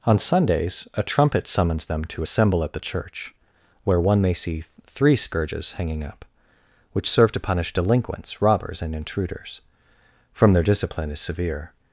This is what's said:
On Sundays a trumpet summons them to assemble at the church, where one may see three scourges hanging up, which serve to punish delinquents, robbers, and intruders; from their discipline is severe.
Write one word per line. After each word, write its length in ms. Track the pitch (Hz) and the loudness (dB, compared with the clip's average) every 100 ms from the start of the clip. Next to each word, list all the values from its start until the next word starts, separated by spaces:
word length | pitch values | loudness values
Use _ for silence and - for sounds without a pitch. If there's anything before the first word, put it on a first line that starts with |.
On 140 | - 107 | 2 4
Sundays 680 | - 180 147 80 85 - - | 4 4 2 0 -2 -4 -6
a 80 | - | -6
trumpet 420 | - - 147 107 - | -2 2 2 0 0
summons 380 | - 87 80 | 2 2 0
them 180 | - 78 | -2 -4
to 180 | 80 - | -6 -4
assemble 420 | 78 - 107 87 | 0 2 2 2
at 100 | 76 | -2
the 80 | - | -6
church, 540 | - 87 - - - _ _ _ _ _ | -8 -8 -8 -16 -18 _ _ _ _ _
where 180 | - 87 | 0 2
one 200 | 90 104 | 4 4
may 120 | 92 | 2
see 300 | 87 - 80 - - - | 0 -4 -6 -10 -20 -20
three 300 | - 143 127 | 2 4 4
scourges 560 | - 82 78 78 80 | 0 -2 -4 -6 -8
hanging 320 | - 85 78 | -6 -6 -6
up, 200 | 73 - - _ _ _ _ _ _ | -8 -14 -20 _ _ _ _ _ _
which 180 | - - | -4 0
serve 220 | - 113 | 4 4
to 80 | - | 2
punish 320 | - 90 85 | -2 -2 -2
delinquents, 680 | - 90 123 - - - - | -2 2 0 0 -8 -10 0
robbers, 400 | 104 107 - - | 2 2 -2 -8
and 140 | 82 | -8
intruders; 680 | 78 76 - 90 - - - _ _ _ _ _ _ _ | -6 -6 -6 -6 -8 -14 -20 _ _ _ _ _ _ _
from 200 | - 107 | 4 6
their 100 | 90 | 6
discipline 480 | 85 101 - - 76 | 4 0 0 -6 -6
is 100 | 76 | -2
severe. 520 | - 82 87 76 78 _ _ | -4 -2 -4 -6 -10 _ _